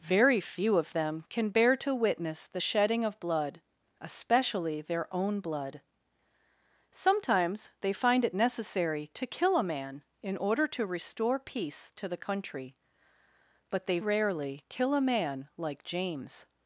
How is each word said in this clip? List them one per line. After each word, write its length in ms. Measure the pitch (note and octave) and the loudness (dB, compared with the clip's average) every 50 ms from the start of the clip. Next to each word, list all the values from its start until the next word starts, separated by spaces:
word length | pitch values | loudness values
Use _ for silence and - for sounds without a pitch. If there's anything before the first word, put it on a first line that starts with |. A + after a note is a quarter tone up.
| E3 | 0
Very 380 | D#3+ F#3 G3 A#3 C#4 C4 G3+ | 2 4 6 6 6 6 4
few 360 | - - - - F#3+ A3+ G#3 | 0 -4 -4 0 2 4 4
of 160 | F3 D3+ - - | 4 2 2 0
them 320 | E3 D#3 D#3 D#3 D#3+ E3 _ | 0 0 0 -2 -4 -10 _
can 200 | - A#3 A3 G#3+ | -2 -2 -2 2
bear 280 | G3 A3+ A3+ B3 C4 | 4 6 6 6 4
to 160 | B3+ - C#4 C4+ | 4 2 -2 0
witness 540 | B3 A3+ G#3 - - E3+ D#3+ D#3+ - - | 2 2 2 2 0 -2 -4 -4 -8 -14
the 140 | - - - | -8 -6 -4
shedding 440 | - - - G#3+ G3+ G#3 A#3 A#3 | -4 0 2 2 4 4 2 0
of 160 | A3+ G#3+ G3 _ | 0 -2 -4 _
blood, 420 | - E3+ E3 D#3 D3 C#3+ - E3 _ _ _ _ _ _ _ _ | -4 -2 0 0 0 -2 -6 -10 _ _ _ _ _ _ _ _
especially 800 | D#3 D#3+ - - - _ A#3+ B3+ B3+ - - F#3+ E3 D#3+ D#3 D3+ | -14 -12 -12 -12 0 _ 4 4 4 2 -2 -2 -2 -2 -4 -4
their 320 | D#3 - E3+ E3+ E3 - | -4 -2 -2 -2 -2 -2
own 280 | - F3+ F#3+ G#3 G#3 G3+ | -2 -2 0 0 -2 -4
blood. 400 | F#3 E3 D#3 D3 C#3 C#3 C3 - _ _ _ _ _ _ _ _ _ _ _ _ _ _ _ _ _ _ _ _ _ _ | -4 -4 -4 -4 -6 -8 -10 -14 _ _ _ _ _ _ _ _ _ _ _ _ _ _ _ _ _ _ _ _ _ _
Sometimes 800 | _ - - F#4 G4 G#4+ - - A3 F#3 F3 E3+ G3 A3 - - _ _ | _ 0 2 2 2 4 2 2 4 4 4 2 -2 -6 -10 -18 _ _
they 120 | - F#3+ | -2 -2
find 300 | G3+ - - B3 B3 B3+ | -2 2 2 4 4 4
it 120 | B3 B3 - | 2 2 2
necessary 760 | F#3+ A3+ B3 - - G#3+ - - F#3+ E3+ D#3+ D#3 D3+ D3+ - | 2 2 2 0 -4 -10 -4 -2 0 0 0 -2 -4 -6 -8
to 140 | _ - C4 | _ -10 -8
kill 300 | - - - E4+ F#4+ F#4+ | -8 -2 0 2 2 4
a 60 | D4+ | 2
man 400 | A3 F3+ D#3 C#3 C3+ C3+ C3+ C#3+ _ _ _ _ | 2 0 -2 -4 -6 -8 -12 -14 _ _ _ _
in 140 | - G3 F#3+ | -6 -6 -4
order 300 | - F#3 G3+ A3 C4+ D#4 | -2 0 0 2 2 0
to 200 | D4 - - A3 | -2 0 -4 -4
restore 520 | F#3 F3+ E3+ - - - - A3 A#3 C4 C4+ | -4 -4 -6 -6 -10 -6 -2 0 0 0 -2
peace 540 | _ - - B3 F#3 D3 - - - - _ | _ -8 -6 -6 -6 -4 -6 -10 -14 -14 _
to 100 | - - F3+ | -10 -6 -6
the 80 | F3 | -6
country, 580 | - - - G3 G3 F#3+ - - C#3 C3 C3 _ _ _ _ _ _ _ _ _ _ _ _ _ _ _ _ _ _ _ _ | -6 -4 -6 -6 -4 -6 -8 -10 -10 -10 -12 _ _ _ _ _ _ _ _ _ _ _ _ _ _ _ _ _ _ _ _
but 160 | - F#3 _ | -4 -4 _
they 120 | - F3+ | 0 0
rarely 680 | F3 F#3+ G#3 G#3 G#3+ G#3+ G#3 F#3 D#3 C#3+ C#3 C3+ C#3+ _ _ | 0 2 2 2 2 2 2 0 -2 -4 -4 -6 -8 _ _
kill 240 | - - B3+ C4+ C#4+ | -2 -2 0 2 2
a 80 | C#4+ | 2
man 480 | C4+ C4 B3 A3 F3 C#3+ C#3 C3 C#3 _ _ | 2 2 2 2 0 0 -2 -6 -8 _ _
like 260 | - E3+ D#3 C#3+ _ - | -6 -4 -4 -4 _ -8
James. 640 | - E3+ F3 F#3 F3+ E3 C#3 - C#3 - - - _ _ _ _ | -6 -4 -2 -2 -2 -4 -6 -8 -10 -12 -16 -16 _ _ _ _